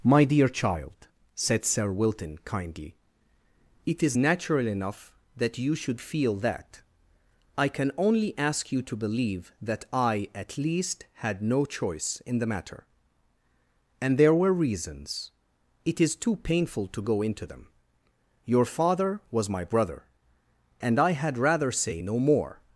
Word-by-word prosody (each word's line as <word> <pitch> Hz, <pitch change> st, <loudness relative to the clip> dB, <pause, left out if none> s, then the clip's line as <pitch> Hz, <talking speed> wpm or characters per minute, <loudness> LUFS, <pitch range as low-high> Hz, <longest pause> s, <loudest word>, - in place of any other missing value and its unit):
"My 145 Hz, +5 st, +9 dB
dear 145 Hz, -2 st, +5 dB
child," 90 Hz, -, -4 dB, 0.3 s
said -, -, +2 dB
Sir 100 Hz, -3 st, +2 dB
Wilton, 100 Hz, -7 st, -2 dB
kindly, 80 Hz, -4 st, -8 dB, 0.9 s
"it 165 Hz, +1 st, -2 dB
is 150 Hz, -6 st, +3 dB
natural 150 Hz, 0 st, +3 dB
enough 100 Hz, -2 st, -5 dB, 0.2 s
that 115 Hz, 0 st, -2 dB
you 140 Hz, +5 st, 0 dB
should 135 Hz, -6 st, -4 dB
feel 135 Hz, -8 st, -1 dB
that. 100 Hz, -, -4 dB, 0.7 s
I 140 Hz, -, +3 dB
can 140 Hz, -1 st, -1 dB
only 215 Hz, +1 st, +2 dB
ask 150 Hz, +1 st, 0 dB
you 130 Hz, -1 st, 0 dB
to 125 Hz, -1 st, -8 dB
believe 105 Hz, -4 st, -3 dB
that 110 Hz, 0 st, -5 dB
I 115 Hz, -6 st, +1 dB
at 100 Hz, +7 st, -10 dB
least 175 Hz, +5 st, -2 dB
had 105 Hz, -3 st, -4 dB
no 130 Hz, +6 st, +2 dB
choice -, -, -4 dB
in 120 Hz, -1 st, -2 dB
the 120 Hz, -, -1 dB
matter. 100 Hz, -7 st, -7 dB, 1.1 s
And 130 Hz, 0 st, +2 dB
there 155 Hz, +1 st, +8 dB
were 190 Hz, +3 st, +5 dB
reasons; 95 Hz, -, -3 dB, 0.5 s
it 165 Hz, +1 st, -2 dB
is 160 Hz, -1 st, +5 dB
too 220 Hz, +6 st, -1 dB
painful 165 Hz, -, -1 dB
to 110 Hz, -, -8 dB
go 105 Hz, -1 st, 0 dB
into 105 Hz, -1 st, -3 dB
them; -, -, -16 dB, 0.8 s
your 125 Hz, +1 st, +4 dB
father 185 Hz, -, +1 dB
was 110 Hz, -3 st, 0 dB
my 95 Hz, -3 st, -3 dB
brother, 110 Hz, -6 st, 0 dB, 0.8 s
and 115 Hz, 0 st, +2 dB
I 180 Hz, -, +6 dB
had 155 Hz, -5 st, -1 dB
rather 145 Hz, 0 st, +3 dB
say 85 Hz, -5 st, -1 dB
no 105 Hz, +7 st, -2 dB
more. 145 Hz, -, +2 dB
125 Hz, 150 wpm, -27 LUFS, 105-155 Hz, 1.1 s, My